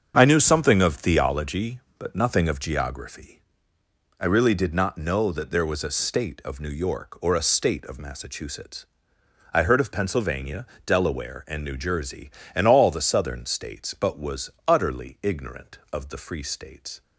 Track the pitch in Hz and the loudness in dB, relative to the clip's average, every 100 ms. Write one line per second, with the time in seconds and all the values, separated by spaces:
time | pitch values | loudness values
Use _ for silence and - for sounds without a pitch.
0 | _ 131 131 156 - 160 156 98 90 73 | _ 6 8 8 6 4 6 6 4 2
1 | 98 78 65 69 76 92 117 123 _ _ | 2 4 2 0 -4 -6 -6 -8 _ _
2 | - 90 120 95 82 69 - 71 64 60 | -8 -2 0 2 0 -2 -4 -2 -4 -6
3 | 57 - 53 _ _ _ _ _ _ _ | -14 -18 -20 _ _ _ _ _ _ _
4 | _ _ 92 107 120 95 92 85 95 - | _ _ 2 4 4 2 0 0 -2 -2
5 | 80 98 107 80 71 85 78 78 - - | -2 0 0 -2 -2 -2 0 -2 -4 -4
6 | - 123 104 - - 69 76 71 90 67 | -2 -2 -4 -8 -12 -8 -8 -4 -2 -4
7 | - - 85 85 - - 131 - - 67 | -8 -4 0 0 0 0 0 -2 -8 -12
8 | 73 71 - - 76 - - - - _ | -12 -14 -14 -10 -10 -10 -14 -18 -20 _
9 | _ _ _ _ _ 85 82 131 127 - | _ _ _ _ _ 0 4 4 2 -2
10 | 95 127 95 67 67 85 127 - - 92 | -2 -2 -2 -4 -6 -10 -12 -18 0 2
11 | 87 64 60 64 - 78 73 67 80 87 | 2 -2 -8 -14 -10 -8 -6 -6 -4 -4
12 | 67 - - - - - 107 135 107 78 | -6 -12 -18 -20 -8 2 6 8 6 2
13 | - 110 76 60 62 - 57 50 - - | 0 0 0 -6 -8 -8 -8 -10 -12 -4
14 | 98 - 73 69 - _ - 165 85 64 | -4 -4 -8 -6 -10 _ 0 2 2 -4
15 | 62 - 104 80 62 62 - - _ 73 | -12 -6 -4 -4 -10 -14 -18 -20 _ -10
16 | 69 - - 82 69 - - 64 - - | -8 -14 -10 -10 -8 -12 -14 -16 -16 -18
17 | _ | _